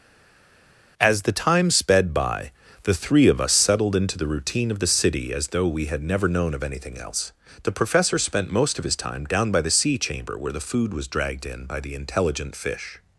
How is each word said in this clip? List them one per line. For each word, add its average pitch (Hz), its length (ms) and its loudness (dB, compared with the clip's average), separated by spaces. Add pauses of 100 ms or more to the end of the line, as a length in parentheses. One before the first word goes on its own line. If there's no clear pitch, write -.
(1000)
As 110 240 4
the 113 80 2
time 175 380 4
sped 92 440 4
by 62 380 -2 (320)
the 101 100 2
three 139 340 6
of 69 100 6
us 65 140 0
settled 104 440 4
into 95 200 0
the 80 100 -4
routine 110 460 -2
of 98 80 -4
the 90 60 0
city 67 480 0
as 76 140 -4
though 90 200 0
we 78 180 -2
had 76 160 -4
never 95 240 0
known 87 280 0
of 69 100 -6
anything 67 320 -8
else. 55 380 -8 (300)
The 107 80 0
Professor 165 460 2
spent - 320 -2
most 123 280 0
of - 80 -6
his - 100 0
time 64 300 -8
down 101 260 0
by 90 80 4
the 80 120 -2
sea 143 260 2
chamber 64 400 -6
where 69 160 -6
the 73 80 -6
food 117 320 -2
was 71 140 -4
dragged 69 360 -4
in 65 220 -10
by 69 160 -6
the 69 140 -8
intelligent 73 600 -2
fish. - 460 -8 (180)